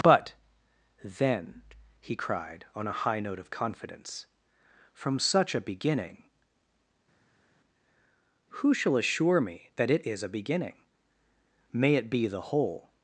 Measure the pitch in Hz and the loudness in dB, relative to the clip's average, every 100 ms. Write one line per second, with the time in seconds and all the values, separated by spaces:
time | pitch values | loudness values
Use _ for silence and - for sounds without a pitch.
0 | 175 139 - - _ _ _ _ _ _ | 10 8 4 -18 _ _ _ _ _ _
1 | 104 92 135 113 82 - - - - _ | -16 -2 0 0 -6 -16 -20 -20 -20 _
2 | - 110 - 95 80 82 - 107 107 101 | -10 -8 -4 -4 -4 -14 -14 -8 -6 -2
3 | 120 110 104 92 90 - 117 - 120 - | -2 -2 -4 -8 -10 -6 -6 -6 -14 -14
4 | - - - _ _ _ _ _ _ - | -14 -14 -16 _ _ _ _ _ _ -8
5 | 139 135 - 196 180 120 101 95 147 143 | -4 -2 2 2 2 -2 -6 -4 -2 -2
6 | 87 95 _ _ _ _ _ _ _ _ | -4 -14 _ _ _ _ _ _ _ _
7 | _ _ _ _ _ _ _ _ _ _ | _ _ _ _ _ _ _ _ _ _
8 | _ _ _ _ _ - 285 277 202 127 | _ _ _ _ _ 0 2 4 4 2
9 | - - 165 180 104 85 - - 120 156 | 0 2 4 4 0 -6 -14 -2 2 2
10 | - 104 98 110 101 170 123 - _ _ | 0 -6 -6 -6 -4 -4 -4 -12 _ _
11 | _ _ _ _ _ _ _ 117 139 143 | _ _ _ _ _ _ _ 0 4 4
12 | 113 123 110 95 - 143 113 80 _ _ | 2 -2 0 -4 -2 -2 -2 -4 _ _